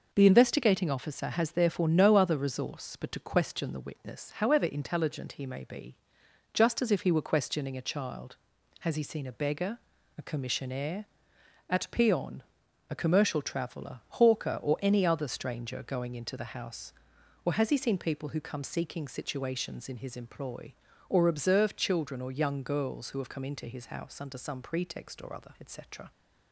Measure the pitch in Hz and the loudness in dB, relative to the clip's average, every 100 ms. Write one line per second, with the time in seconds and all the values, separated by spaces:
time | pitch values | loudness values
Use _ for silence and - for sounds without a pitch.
0 | _ - 196 190 247 - 220 185 165 135 | _ 8 10 10 8 4 4 4 0 -2
1 | - - 139 147 160 - 170 - 165 165 | -4 -6 -4 -2 0 2 2 2 4 6
2 | 202 208 175 151 139 - 123 - - - | 8 8 6 2 0 -2 -6 -8 -14 -10
3 | - - - 175 - - 131 135 127 - | -8 -8 0 0 0 -6 -6 -6 -10 -12
4 | - - - - 226 294 190 147 135 170 | -14 -12 -14 -4 2 2 2 -4 -4 0
5 | 156 - 135 - 131 127 127 - 120 - | 0 -2 -12 -8 -8 -8 -10 -12 -12 -18
6 | _ _ _ _ _ - 233 - 233 202 | _ _ _ _ _ 2 2 2 0 2
7 | 185 160 - 156 - - 139 131 - 151 | 4 2 2 -2 0 -4 -4 -6 -6 -6
8 | 131 127 127 - _ _ _ _ 170 151 | -6 -8 -14 -18 _ _ _ _ -4 -2
9 | 147 156 131 120 143 147 185 233 _ _ | -4 -6 -8 -2 -2 0 -4 -6 _ _
10 | _ - - 147 127 - 127 131 143 190 | _ -16 -6 -4 -2 -4 -4 -4 -4 -6
11 | 214 _ _ _ _ _ - 180 - - | -10 _ _ _ _ _ -2 -2 0 4
12 | 233 156 131 135 - _ _ _ _ - | 4 4 0 -10 -14 _ _ _ _ -2
13 | 160 185 208 151 - 139 127 139 135 127 | 4 6 4 2 -2 -4 -6 -8 -12 -12
14 | _ - 233 220 147 - 143 151 202 208 | _ 6 6 6 0 -2 0 2 4 4
15 | 180 160 143 - 127 120 117 123 120 131 | 4 2 -2 -4 -6 -6 -6 -8 -4 -4
16 | 123 120 117 123 117 123 117 - - _ | -4 -8 -8 -8 -8 -8 -10 -12 -16 _
17 | _ _ _ _ - 160 220 - - 190 | _ _ _ _ 0 2 2 4 2 0
18 | 165 147 147 156 - 143 139 - 170 170 | 0 -4 -4 -6 -6 -8 -4 -4 -2 -6
19 | 143 - - 139 131 131 - 127 127 123 | -6 -6 -6 -4 -4 -4 -6 -8 -10 -10
20 | 135 123 120 - 135 117 - _ _ _ | -8 -10 -12 -8 -8 -8 -12 _ _ _
21 | _ 190 170 151 185 190 214 - - 180 | _ 4 4 4 4 4 4 0 0 0
22 | 143 123 131 131 147 139 127 143 131 123 | 0 -6 -6 -2 -2 -2 -2 -2 -2 -6
23 | 123 135 127 - 135 143 123 123 - 139 | -8 -6 -6 -6 -6 -6 -8 -10 -10 -10
24 | 135 - 143 123 - 131 - 165 180 - | -10 -12 -10 -8 -8 -8 -4 -4 -4 -8
25 | - - - - - - 147 - - - | -12 -14 -10 -12 -14 -20 -16 -16 -14 -14
26 | - _ _ _ _ | -16 _ _ _ _